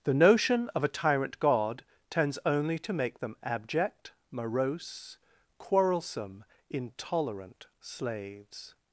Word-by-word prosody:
The 140 - +2
notion 220 - +7
of - - -1
a - - +5
tyrant 145 -4 0
god 115 -7 +2 0.3
tends 145 -4 0
only 150 +3 +1
to 210 +6 -5
make 125 -9 -2
them 115 -3 -7
abject, 110 -1 -3 0.2
morose, 130 - -4 0.4
quarrelsome, 175 - 0 0.2
intolerant 125 - -5
slaves. 100 -4 -9
140 Hz, 110 wpm, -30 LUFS, 110-165 Hz, 0.4 s, notion